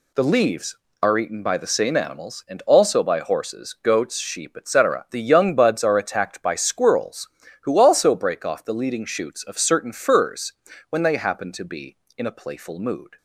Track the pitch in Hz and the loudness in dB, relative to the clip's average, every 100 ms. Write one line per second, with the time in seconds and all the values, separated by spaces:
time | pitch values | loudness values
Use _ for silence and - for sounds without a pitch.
0 | _ - 131 240 165 82 - - _ _ | _ -2 2 2 2 -2 -10 -14 _ _
1 | 104 107 113 107 101 90 90 - 110 151 | 0 0 -2 -6 -4 -4 -2 -2 0 0
2 | 76 71 92 - - 95 - 156 202 123 | -2 -10 -14 -16 -16 -10 6 6 8 2
3 | 90 82 - 87 - - - - 117 110 | 0 -2 0 -2 -2 -12 -16 -4 2 2
4 | 123 - - - 78 - - 139 104 67 | 0 -6 -8 -10 -12 -16 0 2 2 0
5 | - 123 113 156 196 135 117 110 110 104 | -8 -8 4 4 4 4 4 4 0 0
6 | 101 107 98 - 90 85 - - 247 123 | 0 -4 -4 -4 -6 -4 -4 2 2 2
7 | 50 - - _ - _ - 151 269 339 | -2 -14 -18 _ -20 _ -2 6 6 6
8 | 165 101 95 82 92 76 - 113 131 120 | 2 2 -2 -4 -8 -8 -6 -6 -4 -6
9 | 104 - 78 - - - - 165 117 - | -8 -8 -10 -12 -12 -4 0 0 -2 -6
10 | - 226 87 - - _ _ - _ 156 | 2 4 2 -4 -12 _ _ -20 _ -2
11 | 165 143 101 90 92 87 90 80 67 _ | 0 0 -2 -4 -8 -12 -12 -12 -14 _
12 | _ - 117 - - 73 - 85 120 80 | _ -8 -8 -8 -14 -12 -12 -8 -6 -8
13 | - - | -12 -20